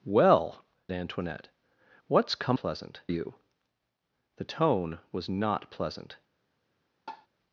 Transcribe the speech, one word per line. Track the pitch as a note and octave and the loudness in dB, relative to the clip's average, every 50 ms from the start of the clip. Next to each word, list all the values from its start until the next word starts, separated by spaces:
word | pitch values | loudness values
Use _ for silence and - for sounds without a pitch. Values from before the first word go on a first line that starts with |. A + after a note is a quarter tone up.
| _ | _
"Well!" | - G2 A2+ E3 F#3+ E3 F2 E2 - - - _ _ _ _ _ - | 4 4 6 8 8 8 6 6 -2 -8 -14 _ _ _ _ _ -6
Antoinette, | F#2 F2+ F2+ F2 - - F2+ E2+ D2 - - - _ _ _ _ _ _ _ _ - - _ _ | -4 -4 -4 -4 -4 -4 -4 -4 -6 -8 -14 -20 _ _ _ _ _ _ _ _ -20 -20 _ _
"what's | C#3 F#3+ A#3 - - | 2 2 2 2 -6
come | - - - B2 | -4 0 0 0
pleasant | - - F2 D#2 - - - - - _ | 0 0 -6 -6 -6 -10 -16 -18 -16 _
you?" | - E2+ E2 - - - _ _ _ _ _ _ _ _ _ _ _ _ _ _ _ _ _ _ _ _ | -6 -4 -4 -4 -8 -10 _ _ _ _ _ _ _ _ _ _ _ _ _ _ _ _ _ _ _ _
The | - - | -12 -10
tone | - - - E3 D#3+ A#2+ F#2+ F2 E2 D#2+ E2+ _ _ | -10 -2 0 2 2 2 2 0 -4 -6 -10 _ _
was | - F#2+ F2 - | -8 -8 -4 -4
not | F#2+ G2 G#2+ G#2+ G2+ - - _ | -2 0 0 0 0 -2 -4 _
pleasant. | - - E2+ D#2 - - G1+ - - - _ _ _ _ _ _ _ _ _ _ _ _ _ _ _ _ _ - - - _ _ _ _ _ _ | -8 -6 -6 -6 -6 -10 -14 -16 -18 -20 _ _ _ _ _ _ _ _ _ _ _ _ _ _ _ _ _ -18 -18 -18 _ _ _ _ _ _